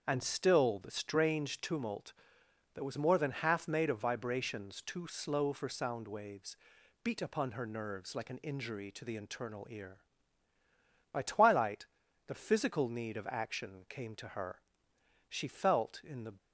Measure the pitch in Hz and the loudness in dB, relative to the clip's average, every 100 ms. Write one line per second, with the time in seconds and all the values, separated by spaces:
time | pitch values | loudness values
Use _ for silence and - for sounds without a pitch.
0 | - 131 - - 185 175 127 101 92 - | 0 -2 -2 2 6 8 8 2 -6 -8
1 | - 156 160 156 143 - - 160 113 101 | 0 4 4 2 -2 -6 -4 -2 -2 -6
2 | - - - _ _ _ _ - 139 147 | -10 -20 -20 _ _ _ _ -8 -6 2
3 | 151 180 147 117 160 165 - 156 160 110 | 6 6 4 2 2 2 2 2 2 2
4 | 120 120 120 127 123 113 98 - - 175 | 0 0 0 -2 -2 -6 -8 -10 -8 -8
5 | 170 - - 143 143 139 135 - 127 117 | -8 -8 -2 2 2 0 -6 -2 -4 -4
6 | 104 104 104 101 - - - - _ _ | -6 -8 -8 -12 -14 -16 -20 -20 _ _
7 | 233 226 165 - 131 113 113 110 107 98 | -4 -2 -4 -2 -2 -4 -6 -4 -4 -6
8 | 90 123 - 131 - 139 117 104 101 - | -6 -8 -6 -8 -6 -6 -4 -6 -8 -8
9 | 120 110 104 - 117 104 104 110 95 95 | -6 -6 -8 -8 -8 -8 -10 -10 -10 -14
10 | _ _ _ _ _ _ _ _ _ _ | _ _ _ _ _ _ _ _ _ _
11 | _ 147 - - 226 165 110 104 - _ | _ -6 -2 8 8 8 4 -2 -14 _
12 | _ _ - - - 214 262 160 123 117 | _ _ -12 -12 2 2 4 2 0 0
13 | 113 107 101 120 110 - 104 95 95 - | -4 -4 -4 -4 -4 -6 -8 -12 -14 -10
14 | 113 107 - - 92 - _ _ _ _ | -8 -10 -10 -6 -6 -8 _ _ _ _
15 | _ _ _ - 135 - 196 143 110 - | _ _ _ -6 -6 2 4 4 2 -8
16 | - 131 110 98 _ | -12 -10 -10 -12 _